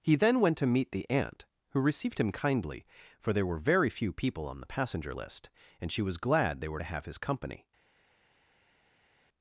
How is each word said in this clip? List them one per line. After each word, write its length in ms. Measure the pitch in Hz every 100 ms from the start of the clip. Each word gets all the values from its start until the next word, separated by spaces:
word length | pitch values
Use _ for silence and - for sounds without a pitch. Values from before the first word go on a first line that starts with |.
He 120 | -
then 260 | 147 220 254
went 160 | 190 160
to 80 |
meet 260 | 135 123 131
the 160 | - -
aunt, 360 | 131 58 - - _ _
who 100 | 139
received 400 | 139 147 240 -
him 120 | 113
kindly, 540 | - 147 131 80 60 - - - _
for 140 | -
there 120 | 101
were 140 | 92 82
very 300 | 85 185 135
few 220 | - 101
people 360 | - 131 82 73
on 120 | 67
the 60 |
passenger 480 | 64 - 127 90 71
list, 380 | 64 52 - - _ - _
and 100 | 85
she 100 | -
was 160 | 98 87
glad 440 | 123 156 104 69
they 80 | 80
were 100 | 78
to 140 | 80
have 160 | 78 80
his 100 | 76
company. 500 | - 139 71 - _ _ _ _ _ _ _ _ _ _ _ _ _ _ _ _ _ _